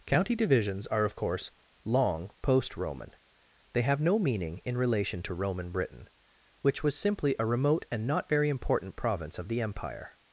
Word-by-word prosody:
County 195 +7 +3
divisions 115 - +2
are, 105 -1 +2
of 105 - -3
course, - - -3 0.3
long 105 -7 +1
Post 130 -2 +2
Roman; - - -7 0.6
they 120 - +2
have 140 +3 +2
no 175 +7 +4
meaning 100 - -1
in 125 0 -2
relation 105 -8 +1
to 90 - -4
Roman 90 -1 -3
Britain, 90 -10 -5 0.5
which 140 +2 +1
was 145 -1 +3
simply 200 -7 +2
a 110 - 0
remote 140 +7 +2
and 115 -1 -2
not 145 - 0
very 150 0 +4
important 120 -8 -1
province 90 -11 -3
of 90 - -7
the 115 +1 -1
Empire. 110 -3 -7
120 Hz, 175 wpm, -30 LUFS, 95-140 Hz, 0.6 s, no